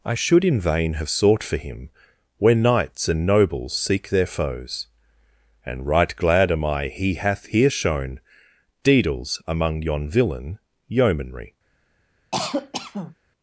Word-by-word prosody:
I 120 - -3
should 170 +9 +4
in 170 -11 +2
vain 80 -2 -1
have 80 -1 -6
sought 105 +7 +3
for - - -3
him 65 - -13 0.5
where 120 - +5
knights 115 -2 +1
and 80 0 -1
nobles 100 -9 +2
seek 100 0 -1
their 95 -2 +2
foes, 60 -6 -6 0.8
and 65 +1 -9
right 85 +4 +2
glad 90 +2 +3
am 80 -2 -1
I 70 -2 -2
he 95 +6 -3
hath 100 +5 -2
here 120 +6 +4
shown 70 - -3 0.6
deedles 120 - +2
among 80 -1 -2
yon 75 -2 -4
villain 75 - -1 0.3
yeomanry." 65 -4 -1
80 Hz, 130 wpm, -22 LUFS, 75-100 Hz, 0.8 s, where